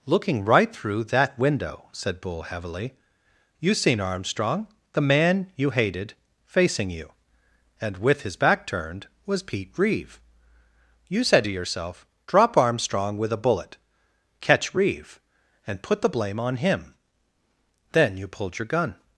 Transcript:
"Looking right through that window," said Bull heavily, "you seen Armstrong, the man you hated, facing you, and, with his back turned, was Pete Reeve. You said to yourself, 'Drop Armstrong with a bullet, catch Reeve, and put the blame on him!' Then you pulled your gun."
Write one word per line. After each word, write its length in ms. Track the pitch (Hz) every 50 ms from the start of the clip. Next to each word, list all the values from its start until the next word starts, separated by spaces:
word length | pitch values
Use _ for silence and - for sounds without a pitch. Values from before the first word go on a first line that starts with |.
| _
"Looking 380 | 127 160 208 - - 147 107 98
right 300 | 104 120 160 220 226 -
through 300 | - - 107 101 110 113
that 320 | - - 127 139 139 -
window," 500 | 117 123 147 151 117 90 78 71 - - _
said 300 | - - - 104 90 85
Bull 220 | - 92 85 82 78
heavily, 540 | - 87 87 85 87 82 87 110 127 _ _ _ _ _ _ _ _ _ _ _ _ _ _
"you 160 | 151 180 220
seen 240 | - - 160 127 104
Armstrong, 680 | 98 92 92 92 98 - - - 110 110 143 196 220 - _ _ _ _ -
the 80 | 156
man 500 | 147 139 139 147 160 175 185 196 185 - _
you 140 | - 135 143
hated, 460 | 107 127 113 101 85 90 104 107 - _ _ _ _ _ _
facing 460 | _ - 185 180 165 - - 104 92
you, 240 | 87 80 78 - _ _ _ _ _ _ _ _ _ _ _ _ _ _
and, 180 | 113 107 98
with 260 | 92 104 131 143 - -
his 120 | 104 82
back 300 | - 127 156 196 196 -
turned, 420 | - - 90 80 78 85 98 - _ _ _ _
was 160 | 196 196 180 -
Pete 340 | - - 98 95 - _
Reeve. 420 | - 190 220 180 95 73 - - - _ _ _ _ _ _ _ _ _ _ _ _ _ _ _ _ _
You 160 | _ 175 226 254
said 220 | - - 143 107
to 80 | 104
yourself, 560 | 98 92 90 - - 92 85 87 90 - - _ _ _ _
'Drop 300 | - - 190 226 233 -
Armstrong 600 | 151 127 120 117 117 - - - 98 98 104 104
with 160 | 104 110 107 113
a 40 |
bullet, 400 | 104 107 127 110 90 76 _ - _ _ _ _ _ _ _ _ _ _ _ _ _
catch 340 | - - 143 123 - - -
Reeve, 460 | 185 202 165 95 73 - - - _ _ _ _ _ _ _ _ _ _
and 160 | - 101 95 -
put 180 | - 208 208
the 80 | - 202
blame 300 | - 120 104 101 98 113
on 180 | 117 123 127
him!' 380 | 113 139 196 165 92 78 69 _ _ _ _ _ _ _ _ _ _ _ _ _ _ _ _ _ _ _ _
Then 260 | - 160 151 107 92
you 120 | 92 98 98
pulled 280 | - - 104 92 -
your 100 | - 113
gun." 280 | 110 156 165 170 110 92 _ _ _ _